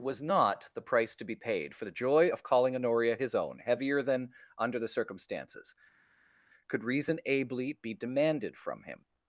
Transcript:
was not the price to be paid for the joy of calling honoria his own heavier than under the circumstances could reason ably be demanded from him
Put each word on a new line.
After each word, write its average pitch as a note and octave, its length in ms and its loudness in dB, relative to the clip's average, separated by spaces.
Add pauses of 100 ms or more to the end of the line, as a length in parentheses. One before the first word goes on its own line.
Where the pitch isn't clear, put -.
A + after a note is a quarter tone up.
was B2+ 180 -4
not C#3+ 540 2
the A#2 80 -8
price A#2 360 2
to - 60 -10
be A2 120 -6
paid F#2 400 -4
for - 100 -8
the G2 80 -8
joy D3 380 4
of - 160 -2
calling B2+ 320 4
honoria A#2 400 2
his B2 180 -2
own D2+ 240 -2
heavier C3+ 460 0
than B2+ 260 0 (300)
under A#2+ 180 -2
the A2+ 100 -2
circumstances - 840 -6 (960)
could A2 160 -4
reason C#3+ 420 -2
ably C3 560 -2
be A2+ 120 -8
demanded B2+ 640 -2
from - 260 -10
him - 220 -16 (220)